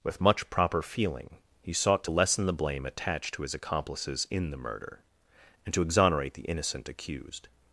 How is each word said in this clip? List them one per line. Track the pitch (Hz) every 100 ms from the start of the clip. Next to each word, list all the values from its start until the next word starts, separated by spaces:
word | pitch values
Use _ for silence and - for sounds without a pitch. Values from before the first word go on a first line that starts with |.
With | 69 -
much | 95 - -
proper | - 87 85
feeling | - - 98 65 - - _ _
he | -
sought | 87 - 98
to | -
lessen | 82 92 -
the | 95
blame | 80 76 69
attached | 65 - - 78 -
to | -
his | 71
accomplices | 76 - 78 76 69 - 67 -
in | 95 85
the | 69
murder, | 60 50 - - _ _ _ _ - _
and | -
to | 92
exonerate | 85 87 95 76 69
the | - -
innocent | 82 - 67 -
accused. | 73 - 71 - - - _ _